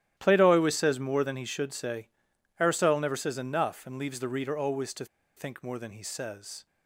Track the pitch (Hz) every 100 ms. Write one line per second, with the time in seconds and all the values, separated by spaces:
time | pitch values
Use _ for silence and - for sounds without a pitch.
0 | _ _ - 196 185 170 160 - 156 131
1 | 135 139 139 131 123 - 139 - 123 117
2 | 110 _ _ _ _ _ 170 160 165 147
3 | 147 131 156 127 127 151 131 - - 131
4 | 139 127 123 135 131 151 139 135 127 -
5 | 127 _ _ _ 139 120 127 123 117 107
6 | 95 - 120 104 101 - _ _